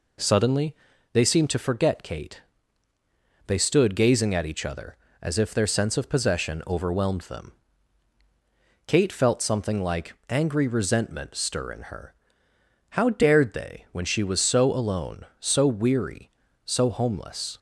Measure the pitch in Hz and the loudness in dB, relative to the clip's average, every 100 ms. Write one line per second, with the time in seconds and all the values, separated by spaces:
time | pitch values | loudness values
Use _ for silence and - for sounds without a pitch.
0 | _ - - 101 120 135 151 - _ _ | _ -8 2 2 4 0 -2 -8 _ _
1 | _ 113 123 170 151 131 - 117 156 - | _ 2 4 2 2 -2 -4 0 0 0
2 | - 80 - - _ _ _ _ _ _ | -8 -10 -10 -18 _ _ _ _ _ _
3 | _ _ _ _ - 98 - 147 117 92 | _ _ _ _ -4 -2 2 4 4 4
4 | 113 127 107 90 80 76 78 64 53 - | 4 4 2 0 -2 -6 -8 -10 -14 -20
5 | _ _ - 80 107 - 107 - 107 139 | _ _ -4 -2 0 0 0 0 0 -2
6 | - 143 113 87 - 80 - 90 90 92 | -2 0 0 0 -2 -6 -4 -2 0 0
7 | 98 92 - 64 - _ _ _ _ _ | 0 -2 -8 -14 -16 _ _ _ _ _
8 | _ _ _ _ _ _ _ _ - 160 | _ _ _ _ _ _ _ _ 0 2
9 | 208 - 123 113 - 107 98 107 90 85 | 2 2 2 2 -2 -2 0 -2 0 -2
10 | - - - 127 160 147 135 117 98 113 | -6 -20 -4 -2 0 0 2 0 2 0
11 | 113 73 71 - - 76 64 57 57 53 | 0 -8 -10 -6 -6 -6 -8 -10 -14 -16
12 | - _ _ _ _ _ _ _ _ - | -16 _ _ _ _ _ _ _ _ 0
13 | 247 214 151 151 135 - 55 50 _ 90 | 0 4 6 6 4 -2 -10 -16 _ -8
14 | 87 - 95 92 - 123 127 127 110 92 | -4 -2 0 0 2 4 4 2 -2 -2
15 | 65 53 - _ - - 139 104 120 131 | -4 -10 -18 _ -2 2 2 2 0 0
16 | 80 - - _ _ _ - - 127 107 | -2 -10 -20 _ _ _ -6 0 0 0
17 | 120 98 - - - - | -2 -2 -8 -12 -12 -10